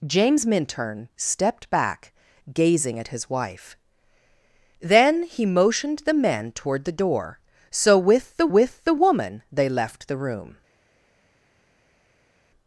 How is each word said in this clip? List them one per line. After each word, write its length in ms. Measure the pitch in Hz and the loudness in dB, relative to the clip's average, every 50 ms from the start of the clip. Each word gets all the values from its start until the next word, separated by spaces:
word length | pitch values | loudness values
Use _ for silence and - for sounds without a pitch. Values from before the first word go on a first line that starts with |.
| 160 | -8
James 420 | 143 143 185 214 254 302 294 226 | -2 0 2 2 2 2 2 2
Minturn 640 | 226 214 175 147 - - - 117 110 107 104 113 - _ | 0 0 0 -2 -4 -6 -8 -8 -8 -8 -12 -14 -16 _
stepped 540 | - - - - - 185 220 - _ - _ | -10 -6 -6 -4 -2 -2 -2 -2 _ -8 _
back, 440 | - 165 123 101 85 - - - _ _ _ _ _ _ _ 147 | -2 -2 -2 -2 -6 -10 -16 -20 _ _ _ _ _ _ _ -8
gazing 460 | 131 - 165 170 170 156 - 127 117 | -2 2 2 2 2 2 0 -4 -6
at 120 | 113 113 - | -8 -10 -10
his 200 | - 113 - _ | -10 -12 -8 _
wife. 480 | 131 127 123 98 92 87 - - - _ _ _ _ _ _ _ _ _ _ _ _ _ _ _ _ _ _ _ _ _ | -6 -6 -6 -6 -10 -16 -20 -20 -20 _ _ _ _ _ _ _ _ _ _ _ _ _ _ _ _ _ _ _ _ _
Then 440 | - 170 196 226 254 285 311 339 349 | 0 4 6 6 6 6 2 0 -4
he 220 | 339 - - 226 | -6 -6 -4 -2
motioned 540 | 196 180 180 185 226 - - - 285 302 294 | 0 2 2 2 2 2 -2 -6 -6 -8 -6
the 140 | - 302 311 | -4 -2 0
men 400 | 302 254 190 127 107 110 117 - | 0 0 0 -2 -2 -6 -10 -12
toward 320 | - - 143 135 139 139 | -8 -6 -4 -4 -4 -6
the 60 | 147 | -8
door, 480 | 156 160 196 185 143 107 90 80 - _ _ _ _ _ _ _ | -4 -4 -2 -2 -2 -4 -4 -8 -16 _ _ _ _ _ _ _
so 300 | - - - 220 202 190 | -8 0 4 4 4 6
with 360 | 180 190 220 262 - - _ | 6 4 4 4 2 -6 _
the 100 | - 339 | 0 0
with 360 | - 175 208 247 247 - _ _ | 4 4 4 4 2 -2 _ _
the 100 | 330 330 | -2 2
woman 480 | 285 349 392 359 196 113 90 98 110 _ _ | 4 4 2 2 0 -2 -6 -10 -14 _ _
they 200 | 143 143 139 135 | -2 -2 0 0
left 360 | 127 123 113 110 - _ - | 0 -2 -4 -4 -8 _ -10
the 120 | - 143 131 | -10 -8 -6
room. 380 | 139 131 117 101 87 - - _ _ _ _ _ _ _ _ _ _ _ _ _ _ _ _ _ _ _ _ _ _ _ _ _ _ _ _ _ _ _ _ _ _ _ _ _ _ _ _ _ _ | -6 -6 -6 -8 -10 -16 -20 _ _ _ _ _ _ _ _ _ _ _ _ _ _ _ _ _ _ _ _ _ _ _ _ _ _ _ _ _ _ _ _ _ _ _ _ _ _ _ _ _ _